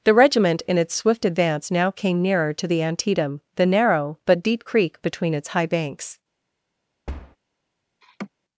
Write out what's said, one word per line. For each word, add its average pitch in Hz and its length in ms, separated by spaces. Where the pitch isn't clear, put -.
The 214 120
regiment 220 520
in 180 120
its 165 160
swift - 300
advance 170 440
now 180 220
came 175 320
nearer 175 300
to 175 140
the 165 140
Antietam, 160 600
the 180 120
narrow 185 580
but 175 160
deep 226 240
creek - 400
between 160 320
its 147 140
high 170 180
banks. 160 520